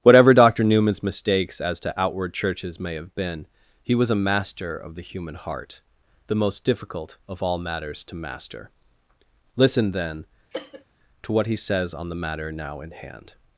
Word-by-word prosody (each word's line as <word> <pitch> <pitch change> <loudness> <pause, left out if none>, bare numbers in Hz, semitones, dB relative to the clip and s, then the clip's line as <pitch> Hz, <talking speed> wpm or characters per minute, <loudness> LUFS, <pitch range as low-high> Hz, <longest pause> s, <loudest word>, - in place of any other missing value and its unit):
Whatever 125 +2 +11
Doctor 115 -2 +8
Newman's 110 -2 +3
mistakes 95 -2 -1
as - - -3
to - - -4
outward 95 -1 -2
churches 90 -4 -4
may 85 -3 -6
have 80 +4 -11
been, 85 -6 -6 0.4
he 120 - +1
was 120 0 +2
a 115 - +2
master 100 -1 -1
of 80 +1 -14
the 90 - -11
human 85 -3 -11
heart, - - -10 0.5
the 105 - -1
most 105 -2 -1
difficult - - -4
of 95 -1 -10
all 90 -1 -1
matters 80 -3 -7
to - - -14
master. 80 -2 -11 0.9
Listen, 125 -5 +4
then, 80 -4 -5 1.0
to - - -6
what 110 0 +2
he 110 - -1
says 95 -5 -2
on 85 +1 -9
the 85 - -8
matter 80 -2 -6
now 75 -2 -10
in 80 +2 -14
hand. - - -17
95 Hz, 170 wpm, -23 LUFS, 85-105 Hz, 1.0 s, Whatever